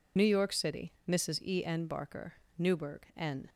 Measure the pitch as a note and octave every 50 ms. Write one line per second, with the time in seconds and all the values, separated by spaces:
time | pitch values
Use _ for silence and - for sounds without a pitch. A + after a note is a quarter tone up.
0 | _ _ _ F#3+ G#3 A3 G3+ G3 G3 G3 - - - D#3 - - - E3 _ _
1 | _ - F3+ F3 - - D#3 - - - F#3+ F3+ - E3+ E3 E3 E3 D#3+ D3 C3+
2 | C#3+ - - - - E3 - - - _ _ - E3+ F#3 F#3 D#3 D3+ C#3+ D3 -
3 | - - _ - E3+ D3+ C#3 C3+ C#3 - _